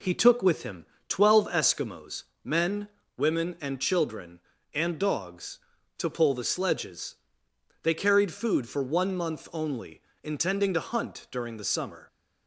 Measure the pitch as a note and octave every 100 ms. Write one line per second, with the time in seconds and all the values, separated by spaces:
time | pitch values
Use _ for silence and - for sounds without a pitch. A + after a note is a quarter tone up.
0 | F#3 F3 A#3+ A#3+ F#3+ D#3 A2+ F2+ - _
1 | _ - G#3 A3 F#3+ F3 C#3+ - A#2+ E2+
2 | - - - _ A#2+ D#3+ F3 G#3 G#3 _
3 | _ - D3 E3 E3+ F3 C#3+ C3+ - F3+
4 | C#3 G#2+ F2 F2 _ _ _ D3 F3 D3+
5 | G3 B2+ F2+ F2 - - _ _ _ -
6 | D#3+ - D#3 B2+ A#2 - F#3 D#3+ G2+ F2
7 | - - _ _ _ _ _ _ D#3+ E3
8 | G3+ G3+ G3 - A#3 E3 A#2 C#3+ C3 E3
9 | F#3+ F#3 E3+ D#3 - E3 D#3 B2+ F2+ D#2
10 | _ _ D3+ D3+ F3+ G3 G3 E3+ - A#3
11 | B2 - - B2+ A#2 A2 G2 - B2 E2
12 | - _ _ _